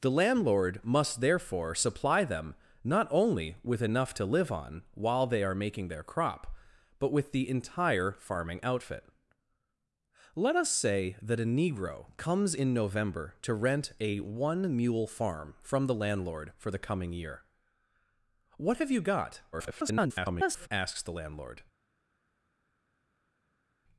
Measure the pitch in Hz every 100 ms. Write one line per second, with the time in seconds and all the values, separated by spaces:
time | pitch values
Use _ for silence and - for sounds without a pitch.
0 | 131 139 202 254 156 101 90 92 113 139
1 | 143 - 127 175 - 90 82 82 117 -
2 | 135 175 165 82 80 - - - 113 185
3 | - 151 226 127 80 - 120 113 113 120
4 | 131 - 101 156 160 90 64 80 - -
5 | 113 127 131 117 98 95 104 107 92 78
6 | - - 156 - - - - - _ _
7 | 139 143 139 135 131 131 - - 175 104
8 | 92 101 - 90 85 87 127 127 - -
9 | - _ _ _ _ _ _ _ _ _
10 | _ _ - - 233 349 330 - 117 101
11 | 92 92 107 117 113 127 175 117 87 69
12 | - - 160 185 202 156 135 120 104 104
13 | 107 82 73 - - 110 123 143 143 -
14 | 107 101 101 113 143 170 190 123 120 113
15 | 110 - 110 80 76 - - 135 135 113
16 | 104 101 87 78 78 - 107 95 - 95
17 | 87 87 80 - _ _ _ _ _ _
18 | _ _ _ _ _ - 160 240 285 247
19 | 170 190 73 - - 82 - - 302 156
20 | 165 95 90 87 - - - 101 92 -
21 | - 85 78 76 64 57 - _ _ _
22 | _ _ _ _ _ _ _ _ _ _
23 | _ _ _ _ _ _ _ _ _